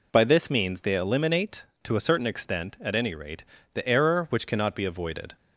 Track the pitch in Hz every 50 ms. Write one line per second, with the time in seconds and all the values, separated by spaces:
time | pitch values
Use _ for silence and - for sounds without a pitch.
0 | _ _ - 117 113 117 151 165 - - 147 117 95 92 92 - - 104 98 92
1 | 90 95 117 139 156 160 165 170 202 214 - - - _ _ _ _ - 113 104
2 | - - 165 170 120 117 98 - - - 95 85 85 - - _ - 104 98 113
3 | 120 110 82 76 73 73 80 - - _ - - _ _ _ - - 127 120 131
4 | 151 160 170 180 170 - - 113 - - 120 107 107 107 - - 101 92 85 90
5 | 87 82 80 - - - - _ _ _ _